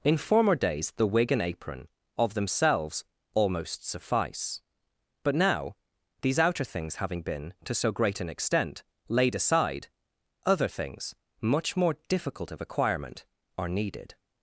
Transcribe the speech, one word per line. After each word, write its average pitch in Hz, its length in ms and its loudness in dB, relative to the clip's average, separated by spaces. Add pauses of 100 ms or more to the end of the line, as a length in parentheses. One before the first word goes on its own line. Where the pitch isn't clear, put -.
In 156 140 4
former 214 380 4
days 82 420 -2
the 113 80 6
wig 113 260 4
and 123 100 2
apron, 80 460 -6 (300)
of 113 160 2
themselves, 101 680 0 (300)
almost 92 540 0
suffice; - 760 -4 (640)
but 139 120 2
now, 127 400 0 (460)
these 135 180 2
outer 165 240 2
things 80 320 -6
having 90 260 -4
been, 78 320 -6 (120)
to 123 100 -4
so 113 160 0
great 104 280 0
an 90 100 -2
extent, 90 540 -2 (240)
laid 123 280 2
aside, 98 520 0 (580)
other 160 220 2
things, - 480 -8 (260)
much 131 340 0
more 175 220 2 (100)
difficult 160 440 -4
of 80 100 -10
acquirement, 87 640 -2 (320)
are 90 120 -2
needed. 92 460 -4 (280)